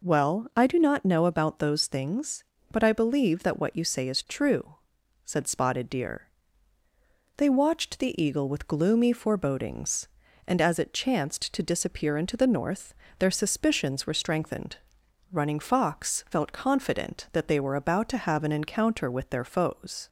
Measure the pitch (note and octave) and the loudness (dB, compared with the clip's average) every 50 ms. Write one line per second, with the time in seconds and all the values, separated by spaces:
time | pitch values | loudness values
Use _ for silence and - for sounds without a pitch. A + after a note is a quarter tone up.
0 | - F3 D#3+ D3 C#3+ D3 F3 G#3+ A#3 - _ A#3 B3 C4 - E4+ D#4+ C#4+ C#4+ - | 2 4 4 4 4 2 0 -2 -4 -2 _ 4 4 4 6 4 4 4 4 2
1 | - F#3+ F3 D#3+ E3+ F3 E3+ E3 D#3 D#3 - _ D3+ D3 D3 D3+ - - - C3+ | 2 4 4 4 4 4 2 2 0 0 0 _ 0 0 0 0 -2 -2 -2 -4
2 | C3+ D3 F#3 B3+ D#4 - - - _ _ _ _ _ _ - A3 A3 A3 A3 - | -4 -2 -4 -4 -4 -6 -10 -10 _ _ _ _ _ _ 0 2 2 4 4 2
3 | A3+ A3+ B3+ D4 C4 F3+ D#3+ F3+ - F#3 - - D#3 C#3 - - E3 - - - | 2 2 2 2 2 2 2 2 0 -2 -2 0 -4 -2 -2 -4 -4 -2 -2 -2
4 | C3 C3 C3+ - - - - - C#4+ C#4+ A3 B2+ - - - _ _ _ _ _ | -4 -2 -4 -4 -6 -6 -4 0 2 2 2 0 -2 -8 -18 _ _ _ _ _
5 | _ _ _ _ _ - - D3+ C#3 - - - C3+ B2+ B2+ C3 A#2+ - - B2+ | _ _ _ _ _ -4 -4 -4 -2 -2 -2 0 0 0 0 -2 -4 -4 -4 -4
6 | A#2+ - A1+ - - _ _ _ _ _ _ _ _ _ _ _ _ _ _ _ | -4 -4 -6 -10 -12 _ _ _ _ _ _ _ _ _ _ _ _ _ _ _
7 | _ _ _ _ _ _ _ - C#4+ C#4+ C4 C4 C#4+ D#4 E4 - - - - - | _ _ _ _ _ _ _ 2 2 4 4 4 4 4 2 0 -4 -10 -4 -4
8 | C#4 - - - D#3+ D3 C3+ D3 C#3 C3+ C#3+ D3+ - - D#3+ D3 D#3+ G3 A3+ A#3 | -4 -2 0 0 0 0 0 0 -2 -2 -4 -6 -4 -4 0 2 4 4 4 4
9 | A#3+ A#3+ A#3+ - - G#3+ G#3+ F#3 - C#3 C3+ B2+ A#2+ - B1 A#1 - - - - | 4 2 2 0 0 -2 0 0 0 -2 -2 -2 -4 -6 -6 -6 -6 -6 -6 -6
10 | - _ _ _ _ _ _ _ _ - F3+ F3 D#3 F3 E3 - D3+ - - - | -8 _ _ _ _ _ _ _ _ -2 2 4 4 4 4 2 -2 -2 -4 -4
11 | - C4 C4 G3 C#3 D#3 - - - - - - F3 - E3+ - - E3+ - - | 0 0 0 0 0 -2 -4 -8 -8 -6 -4 -6 -2 -2 -2 -2 -2 -4 -4 -2
12 | - D3 D3 D3 C#3+ - - A3+ C4 C4 A3 C3+ - - F#3+ - - - - - | -2 0 0 0 -2 -2 0 2 2 4 4 2 0 -4 -6 -6 -10 -20 -20 -20
13 | - - - _ F#3 F#3+ - - G#3+ G3 - - - D#4 D4 - - C#3 C3+ C#3 | -20 -20 -4 _ 0 0 2 0 -2 -2 0 2 2 2 2 2 0 -2 -4 -4
14 | - - D3+ - - - D#3+ D#3 D#3 - - - - - - - _ _ _ _ | -4 -4 -4 -4 -2 -2 -2 -2 -2 -4 -8 -8 -8 -10 -14 -16 _ _ _ _
15 | _ _ _ _ _ _ F#3 D#3+ C#3+ D3 D3+ D3+ - - B3 C4 A#3+ D#3 C#3 - | _ _ _ _ _ _ -2 0 0 0 0 -4 0 0 2 2 2 0 -2 -4
16 | - - - - - - - E3 D3+ - - - - - F3+ E3+ - - C3 - | -6 -6 -6 -6 -6 -2 -2 -2 -2 -2 -6 -4 0 0 0 2 0 -2 -2 -2
17 | - - - - - - - E3 D3+ - D#3 C#3+ C#3 C3+ C3+ C#3+ - - E3+ G3 | -4 -8 -10 -14 -16 -4 -4 -4 0 2 0 0 2 0 -2 -2 0 0 0 0
18 | A#3 - C4+ A3 - F3+ D#3 D3+ D#3 D3+ D3+ D3+ D3+ - - - G#3+ A3+ A3 - | 0 -2 -4 -4 -2 0 0 0 0 0 0 -2 -2 -4 0 0 2 2 0 0
19 | D#3+ B2+ B2 C3 C3+ _ - B2 B2 - - F3+ F3 C#3 - - - F#2+ - - | -4 -4 -2 -4 -4 _ -4 -6 -4 -2 0 0 0 0 -2 -6 -14 -14 -12 -12
20 | - - | -12 -14